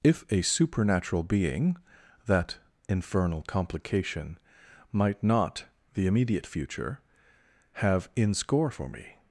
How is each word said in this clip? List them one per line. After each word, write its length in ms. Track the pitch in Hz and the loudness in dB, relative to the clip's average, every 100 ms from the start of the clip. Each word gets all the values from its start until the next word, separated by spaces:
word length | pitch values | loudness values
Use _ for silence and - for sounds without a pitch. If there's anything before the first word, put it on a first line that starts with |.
If 220 | 147 165 - | 4 2 0
a 100 | 98 | 0
supernatural 800 | - - 165 - 104 92 - 87 | 0 2 2 2 2 2 2 -2
being, 540 | 85 101 85 69 170 175 _ - - _ | 0 0 2 0 0 -2 _ -20 -20 _
that 320 | - 95 85 - _ _ - | 0 2 2 -10 _ _ -4
infernal 540 | 92 - 101 87 80 | -4 0 0 0 -2
complication 960 | - 98 90 80 - 101 92 82 73 - _ - - - _ | -4 -4 -2 -6 -2 -2 -2 -8 -10 -14 _ -20 -20 -20 _
might 320 | 101 101 101 | 0 0 2
not 440 | 107 113 90 - - _ _ | 2 2 0 -4 -16 _ _
the 140 | - 92 | -2 2
immediate 380 | 107 120 101 - | 2 2 -2 -4
future 560 | 82 69 - - 139 _ _ _ _ _ _ _ | -8 -8 -8 -8 -8 _ _ _ _ _ _ _
have 360 | - 101 92 - - | -2 0 0 -2 0
in 180 | 107 | 0
score 380 | 98 - 139 156 | 0 0 0 0
for 200 | - 65 | -4 -10
me? 280 | 57 - - _ | -10 -18 -20 _